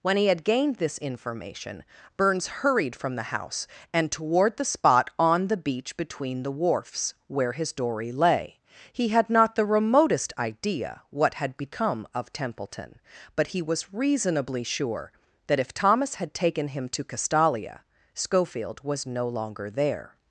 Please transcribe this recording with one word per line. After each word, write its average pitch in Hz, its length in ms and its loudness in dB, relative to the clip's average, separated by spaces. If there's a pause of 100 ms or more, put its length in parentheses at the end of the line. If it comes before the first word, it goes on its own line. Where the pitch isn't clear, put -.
When 190 160 2
he 202 100 4
had 175 160 4
gained 254 340 2
this 160 200 -2
information 117 840 -8 (340)
Burns 190 300 2
hurried 214 480 0
from 127 200 -4
the 110 140 -6
house - 380 -6 (260)
and 160 180 2
toward 170 460 2
the 277 80 -2
spot 127 440 4 (100)
on 165 280 4
the 202 100 0
beach 131 380 -6
between 131 480 -6
the 139 80 -4
wharfs 143 640 -2 (140)
where 131 240 0
his 147 200 -4
dory 117 400 -4
lay. 139 480 2 (320)
He 240 180 -2
had 226 200 2
not 226 260 4
the 214 100 2
remotest 220 760 4
idea 117 680 -4
what 143 260 2
had 135 220 -4
become 139 560 -4
of 123 200 -6
Templeton, 101 680 -8 (360)
but 151 120 0
he 185 140 -4
was 160 320 -4
reasonably 175 720 0
sure 113 480 -4 (360)
that 143 120 2
if 127 140 -4
Thomas 233 420 2
had 160 180 -8
taken 165 360 0
him 135 200 -6
to - 140 -6
Castalia, 131 760 0 (320)
Schofield 127 680 -2
was 139 220 -4
no 123 220 -4
longer 107 420 -6
there. 113 460 -2 (160)